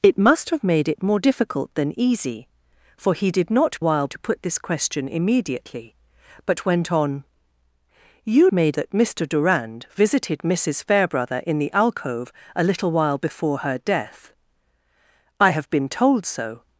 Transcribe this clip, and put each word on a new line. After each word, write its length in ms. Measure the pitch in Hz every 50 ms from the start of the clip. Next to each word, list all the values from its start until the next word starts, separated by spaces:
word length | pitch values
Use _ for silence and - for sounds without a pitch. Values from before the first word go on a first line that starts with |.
| -
It 140 | 196 -
must 320 | - 196 233 311 - - -
have 140 | 339 294 -
made 260 | 185 170 156 147 151
it 140 | 151 - 185
more 160 | 196 208 202
difficult 540 | 180 269 262 - 226 _ - 143 131 - _
than 240 | 156 143 147 - -
easy, 480 | 247 254 240 - - 131 113 110 117 _ _ _ _ _ _ _ _ _ _
for 160 | _ - 196 170
he 160 | - 202 190
did 220 | 170 185 170 -
not 260 | 220 247 320 - - -
while 260 | 165 165 156 147 143 139
to 80 | - -
put 260 | - - - - -
this 140 | 180 - -
question 500 | - - 170 147 - - - 151 131 139
immediately, 880 | - 165 170 202 240 254 185 - 127 120 _ - - 123 113 113 _ _ _ _ _ _ _ - - - _
but 180 | - 180 - -
went 280 | 190 175 175 165 -
on: 320 | 180 156 147 143 139 139 139 _ _ _ _ _ _ _ _ _ _ _ _ _ _ _ _ _ _ _ _
"You 280 | 220 220 269 349 381
made 260 | 202 180 165 156 135
that 200 | 151 - _ -
Mister 320 | 202 233 - - - 165
Durand 600 | 143 - 147 147 180 185 139 117 110 113 117 - _ -
visited 480 | - 208 - - 262 - - 160 - -
Missus 400 | 165 180 170 - 165 143 - -
Fairbrother 580 | - 202 202 190 - - 131 123 - 127 127 -
in 100 | 170 156
the 140 | 151 147 143
alcove 640 | - 196 220 240 - - - 139 120 117 123 - _ - - - -
a 120 | 175 170
little 260 | 185 185 - - 175
while 260 | 160 165 156 147 143
before 420 | 139 - 151 - - 160 151 143 131
her 180 | - 143 131
death?" 560 | 127 _ 202 196 156 107 - - - - - _ _ _ _ _ _ _ _ _ _ _ _ _ _ _ _ _ _ _ _ _ _
"I 120 | 202 190
have 180 | 143 156 143 _
been 180 | - 147 135
told 380 | 131 - - 247 269 277 226 180
so." 380 | - - - 117 110 113 117 _ _ _